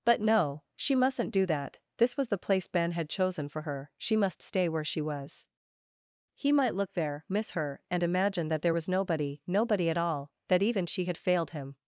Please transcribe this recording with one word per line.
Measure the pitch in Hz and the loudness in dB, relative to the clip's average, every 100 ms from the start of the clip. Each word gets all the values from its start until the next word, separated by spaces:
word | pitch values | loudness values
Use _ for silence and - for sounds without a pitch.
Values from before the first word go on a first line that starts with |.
But | - 233 | 4 4
no; | 214 220 147 143 _ | 4 4 2 -2 _
she | - - | -8 0
mustn't | 262 254 254 175 | 2 2 0 0
do | 190 | 0
that: | 180 147 139 - _ - | 0 -2 -4 -12 _ 0
this | 247 - | 0 2
was | 262 | -2
the | 190 | -4
place | - 190 - | 0 0 0
Ben | 175 170 | -2 0
had | 170 156 | -2 -4
chosen | - 185 180 147 | -2 -2 -2 -6
for | 156 | -6
her; | 156 139 139 _ | -6 -6 -8 _
she | - 220 | -2 0
must | 196 - | 0 -2
stay | - 190 175 | -4 0 0
where | 160 | 0
she | 151 165 | -2 -2
was. | 151 147 139 - - _ _ _ _ _ _ _ _ _ | -4 -4 -8 -14 -18 _ _ _ _ _ _ _ _ _
He | 277 | 2
might | 294 254 185 | 4 2 0
look | 196 | -2
there, | - 151 147 _ | -2 -2 -4 _
miss | 190 220 | -4 -2
her, | 175 147 139 _ | -4 -4 -6 _
and | 180 | -2
imagine | 170 180 202 190 156 | 0 2 0 0 -2
that | 156 | 0
there | 170 | 2
was | 165 160 | 0 0
nobody, | 185 185 156 143 143 - | -2 0 0 -2 -4 -2
nobody | 190 226 202 165 | 0 2 2 2
at | 160 | 0
all; | 170 147 143 _ - | 0 -2 -6 _ 0
that | 185 | 2
even | 208 220 175 | 4 2 -2
she | - 180 | -2 -2
had | 170 | -2
failed | - 180 165 | 0 0 0
him. | 156 135 139 _ | -6 -8 -12 _